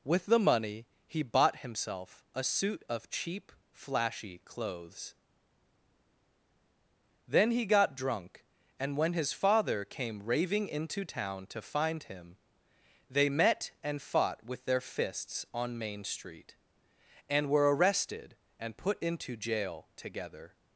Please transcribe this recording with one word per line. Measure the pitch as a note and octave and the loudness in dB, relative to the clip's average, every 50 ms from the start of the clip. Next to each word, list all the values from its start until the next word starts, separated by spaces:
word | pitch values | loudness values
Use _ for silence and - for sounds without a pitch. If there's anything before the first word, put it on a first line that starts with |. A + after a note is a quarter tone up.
| _ | _
With | C3 E3 F#3 - | 2 0 0 4
the | G3+ A3+ A#3+ | 4 4 6
money | G#3 D#3+ B2+ A2+ A2 G#2 G#2 A2 A#2 _ _ _ _ | 8 6 6 4 2 -2 -6 -8 -10 _ _ _ _
he | _ - E3 | _ -4 -2
bought | C#3+ A#2 - C3 C#3+ D#3 - | -2 2 4 6 6 6 4
himself | - - B2 A2+ - - A2 G2 F#2 F#2 - - - _ _ _ | 0 -10 -8 -6 -6 -4 -4 -6 -6 -8 -12 -16 -20 _ _ _
a | B2+ C3 | -4 -4
suit | - - - - G3+ G#3+ - - - | -2 -2 0 -2 -2 -2 -4 -6 -6
of | A#2+ A2+ - _ | -6 -6 -4 _
cheap, | - - - E3 F3 G3 _ - - _ _ _ | -8 -6 -6 -6 -6 -8 _ -16 -20 _ _ _
flashy | _ - - - C3+ B2 A#2 A2+ - - - G2 F2+ F2 | _ -20 -8 -2 0 0 0 0 -4 -6 -10 -10 -12 -14
clothes. | _ - - A#2+ A2+ G#2 F#2 F2 E2+ E2+ G2 - - - - _ _ _ _ _ _ _ _ _ _ _ _ _ _ _ _ _ _ _ _ _ _ _ _ _ _ _ _ _ _ _ _ _ _ _ _ _ _ _ _ _ _ | _ -14 -8 -4 -4 -4 -4 -6 -10 -12 -12 -14 -14 -14 -16 _ _ _ _ _ _ _ _ _ _ _ _ _ _ _ _ _ _ _ _ _ _ _ _ _ _ _ _ _ _ _ _ _ _ _ _ _ _ _ _ _ _
Then | - B2 E3+ G#3 A#3+ | 2 4 4 6 6
he | A#3 B3 A#3 | 2 0 2
got | F#3 G#3 G3+ G3 - C#3 | 4 4 4 4 2 0
drunk | C3 C3 C3 A#2 G2+ F2 F2+ - - _ _ _ _ _ _ _ | -4 -2 -2 -2 -2 -6 -10 -18 -20 _ _ _ _ _ _ _
and | _ C3 C#3+ C#3+ | _ -4 -2 0
when | C#3 D#3 E3+ E3+ | 0 2 2 2
his | E3+ D3 - | 0 -2 -2
father | - - - G3 G#3+ A3+ G3 C#3+ A2+ G#2 G2+ | -2 2 2 4 4 4 4 2 0 -2 -2
came | _ - - B2+ A#2 A2 G#2 | _ -6 -6 -6 -4 -4 -6
raving | G2+ A2 A#2+ D3 F#3 E3 F#3+ G#3+ G#3+ | -2 0 2 2 2 2 0 -2 -2
into | - - D3+ D#3+ D#3 - G3 G3 | -2 -4 -4 -4 -4 -4 -6 -6
town | - - C3 G#2 G2 G2 F#2+ F#2+ | -6 -6 -4 -4 -4 -4 -6 -8
to | - - A#2 | -8 -10 -10
find | - - - D3 D#3 D#3+ E3 D#3 - | -10 -4 -2 0 0 0 -2 -6 -8
him, | - G2 F2+ F2 F2 F2 _ _ _ _ _ _ _ _ _ _ _ _ _ _ _ | -12 -14 -14 -14 -16 -20 _ _ _ _ _ _ _ _ _ _ _ _ _ _ _
they | B2+ C#3+ C#3+ C#3+ | 2 2 4 4
met | C#3 D3+ F3 A3 A#3 - - - _ _ | 4 4 4 4 4 2 -4 -14 _ _
and | - D3 D3 C#3+ | -6 -6 -6 -6
fought | - - - D#3+ A#2 F#2+ F2 - - | -8 0 2 2 2 2 0 -6 -8
with | A#2 B2+ A#2+ _ | -8 -8 -6 _
their | - B2+ B2+ | 0 0 0
fists | - - - - B2 F#2+ - - - - - - - _ - | 0 -4 -2 -2 -2 -2 -4 -8 -12 -8 -10 -10 -10 _ -4
on | A#2+ B2 A#2+ A#2+ | -4 -4 -4 -4
Main | A#2 A2+ G#2+ G#2 G#2 G2+ | -6 -6 -6 -6 -8 -8
Street | - - - - F#2 E2 E2+ - - - _ _ _ _ _ _ _ _ _ _ _ - - _ _ | -8 -8 -8 -10 -12 -14 -14 -18 -20 -20 _ _ _ _ _ _ _ _ _ _ _ -20 -20 _ _
and | C#3+ D3 D3 C#3 | 0 0 2 4
were | C#3+ D3 C#3+ C#3+ C#3+ | 6 6 8 6 6
arrested | C#3 E3+ G3 G3 - - - G#2+ E2 B1 - - _ _ _ _ _ | 6 6 4 4 2 -2 -2 -6 -10 -10 -12 -18 _ _ _ _ _
and | A2+ A#2 A2 | -8 -8 -8
put | - - G3 G#3 - | -2 -2 -2 -2 0
into | E3 E3+ E3+ - - - B2 | -2 -2 -2 -2 -6 -8 -8
jail | A2 - A#2 A2+ G#2+ G2+ F#2 E2+ D#2+ - _ _ | -6 -2 -2 0 0 0 -2 -4 -8 -12 _ _
together. | - - G#2+ F2+ G2+ F2+ E2+ E2 D#2 D#2+ E2+ _ _ _ _ _ | -14 -14 -8 -8 -6 -8 -8 -10 -14 -16 -16 _ _ _ _ _